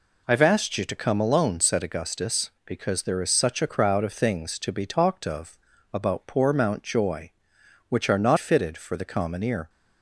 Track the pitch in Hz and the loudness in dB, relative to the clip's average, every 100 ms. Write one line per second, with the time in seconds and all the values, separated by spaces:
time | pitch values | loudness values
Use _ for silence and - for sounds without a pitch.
0 | _ _ - 120 156 214 - - 95 - | _ _ 0 6 6 6 0 -4 -6 -4
1 | - 104 107 151 143 85 - 92 87 87 | 0 0 2 2 2 0 0 0 -2 -6
2 | 80 - 90 - - _ - 87 - 92 | -8 -6 -4 -4 -6 _ -12 -8 -4 -4
3 | - 92 87 - 123 - 160 - 104 98 | -2 -4 0 2 0 0 -2 2 2 2
4 | 104 - 117 90 80 - - 98 98 - | -2 0 0 0 -6 -8 -6 -6 -4 2
5 | 180 - - 78 82 - _ _ _ 101 | 2 0 -6 -6 -10 -20 _ _ _ -4
6 | 101 92 - 135 135 147 110 104 - 120 | -2 -2 -4 0 2 2 2 0 -2 -2
7 | 101 80 85 _ _ _ - _ _ 120 | 0 -4 -12 _ _ _ -20 _ _ -2
8 | - 101 110 156 - 156 85 78 - 87 | 2 2 4 2 4 2 2 -8 -8 -8
9 | 95 - 85 87 113 107 80 _ _ _ | -4 -4 -2 -4 -4 -4 -6 _ _ _